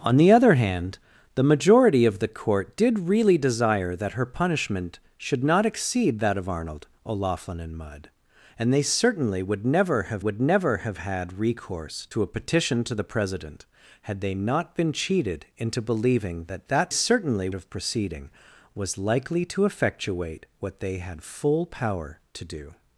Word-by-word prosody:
On 120 +3 +4
the 170 +7 +9
other 230 -3 +9
hand, 95 -6 -1 0.4
the 130 - +2
majority 150 - +7
of 110 -4 +2
the 110 +1 -2
Court 100 -3 -3
did 220 -5 +2
really 200 -2 +5
desire 110 - 0
that 100 +2 -5
her 130 +2 -2
punishment 125 - -3 0.2
should 140 -3 -4
not 175 +8 +4
exceed 225 - 0
that 100 -3 0
of 95 0 -8
Arnold, 80 -4 -8 0.2
O'Laughlin 95 -4 -5
and 80 -1 -11
Mudd, 75 -2 -16 0.5
and 120 +3 +1
they 145 - +4
certainly 140 - +1
would 105 +1 -4
never 165 +7 +2
have 105 -4 -8
would 105 +2 -4
never 170 +6 +2
have 110 -5 -7
had 90 0 -7
recourse 105 -8 -5
to - - -3
a - - -2
petition 140 -8 -1
to 120 - -5
the 105 -3 -4
President, 95 -9 -6 0.4
had 100 -2 -8
they 100 -1 -3
not 155 - -2
been 165 -4 -1
cheated 180 +4 -2
into 115 +2 -4
believing 110 -7 -1
that 95 +2 -13
that 145 +6 +1
certainly 130 - +1
of 95 0 -11
proceeding 90 -7 -5 0.5
was 95 -1 -5
likely 135 - -1
to 195 +3 0
effectuate 90 - -3
what 95 0 -9
they 95 -1 -5
had 90 -3 -12
full 150 +4 -1
power 90 - -6
to - - -11
do. 75 0 -14
110 Hz, 165 wpm, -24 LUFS, 95-150 Hz, 0.5 s, the